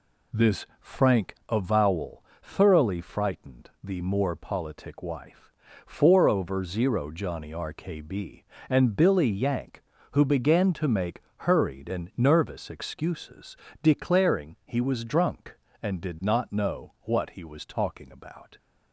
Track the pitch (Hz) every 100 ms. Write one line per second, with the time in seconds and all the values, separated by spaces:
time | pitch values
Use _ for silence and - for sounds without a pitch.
0 | _ _ _ 110 113 98 - _ - -
1 | 131 123 98 - - 110 92 107 104 87
2 | 69 - _ _ - - 202 180 117 90
3 | - - 101 90 71 60 - _ 98 90
4 | 90 101 95 85 - 98 78 78 85 -
5 | 85 80 - - _ _ _ - - -
6 | 151 185 147 101 90 95 90 98 131 101
7 | 73 80 98 82 78 82 78 76 - 80
8 | 76 98 87 - _ - - 131 127 98
9 | 175 190 135 98 131 120 65 - _ _
10 | _ 143 139 139 127 165 190 165 151 104
11 | 87 - _ _ - 180 95 67 76 92
12 | 85 - 127 165 135 69 - - - -
13 | 165 170 - - - - - - 156 147
14 | - 180 190 98 73 82 _ 117 131 123
15 | 113 156 175 - - - _ _ 107 92
16 | 87 80 98 117 - 101 101 69 - _
17 | - 113 78 - 80 76 - - 101 -
18 | 65 67 - - - - _ _ _